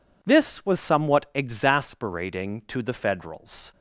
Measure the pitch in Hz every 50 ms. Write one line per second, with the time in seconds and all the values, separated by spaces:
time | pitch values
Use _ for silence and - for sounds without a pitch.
0 | _ _ _ _ _ - 277 320 - - - - _ 196 185 - - - 160 147
1 | 156 151 143 143 - _ _ 139 139 120 117 104 - 135 139 143 135 - - _
2 | 123 104 87 85 90 95 87 92 95 101 104 117 _ - - 131 110 110 123 -
3 | - 104 98 90 82 82 78 - - - - - - - _ _